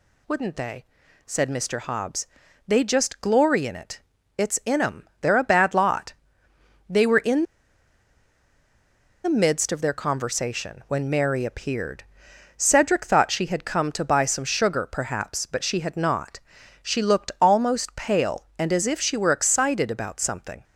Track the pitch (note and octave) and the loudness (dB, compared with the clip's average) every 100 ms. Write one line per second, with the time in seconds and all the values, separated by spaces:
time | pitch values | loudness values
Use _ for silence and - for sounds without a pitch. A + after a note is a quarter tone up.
0 | _ _ - D4+ A3+ D#3 A#2+ A#2+ _ _ | _ _ -6 -4 -4 -6 -8 -10 _ _
1 | _ _ - - C3+ C3+ - A#2 - A#2 | _ _ -8 -2 0 -2 -4 -6 -4 -6
2 | F#2+ - - _ _ _ - G#3+ A3 C4 | -4 -8 -12 _ _ _ 0 0 2 0
3 | - - G3+ A3+ D4+ A#3+ B2+ F2+ - - | 0 -4 2 4 4 2 -2 -8 -14 -18
4 | _ _ _ - G#3 - - C#4+ F3 D#2+ | _ _ _ -4 -2 -2 -2 0 -2 -4
5 | _ _ D3+ A3 C4 F3+ F#3+ F#3+ F#3+ - | _ _ 2 2 4 4 4 4 2 0
6 | - - _ _ _ _ _ _ - F#3+ | -6 -20 _ _ _ _ _ _ -2 2
7 | A#3 A3+ A3+ C4+ E4 _ _ _ _ _ | 4 4 4 2 0 _ _ _ _ _
8 | _ _ _ _ _ _ _ _ _ _ | _ _ _ _ _ _ _ _ _ _
9 | _ _ F4+ C4+ E3 D#3 - D#3 D3+ C#3+ | _ _ 0 4 4 2 -2 -2 -2 -2
10 | D3+ C#3 A#2+ - A#2+ A#2 - - - C#3 | -2 -2 -2 -4 -4 -6 -10 -14 -6 -4
11 | C#3 D3 C#3 C3 A#2+ - - B2 D#2 C#2 | 0 0 0 0 -4 -6 -6 -4 -6 -10
12 | - _ - - - - - C#4 D4 F4+ | -20 _ -20 -20 -20 -4 4 4 4 0
13 | - E3+ - - F3+ E3+ - F3 D3+ - | 4 4 4 0 -4 -4 -4 -2 -2 -4
14 | D3+ C#3+ C3+ - C3+ - G#3+ D3 G2 - | 0 0 2 -4 -4 0 0 0 -4 -6
15 | B2+ A2+ - - - - - F#3+ D#3+ - | -4 -6 -6 -8 -6 -6 -4 -4 -4 -2
16 | E3 G#2+ - - _ - - _ - - | -2 -2 -4 -18 _ -20 -20 _ -4 -2
17 | G#3 G3+ - - F#3 G#3 A#3+ B3 - - | 2 2 0 2 4 4 2 -2 -4 -8
18 | - G3 A2 C2 _ - D#3+ F3+ A3 D4+ | 0 2 2 -4 _ -4 0 0 0 -2
19 | - A#3+ F#3+ C#3+ - - C4+ B3 B2 A2 | -2 0 0 2 2 2 0 0 -2 -4
20 | G#2 - - F#2+ - B1 _ | -8 -4 -6 -4 -10 -16 _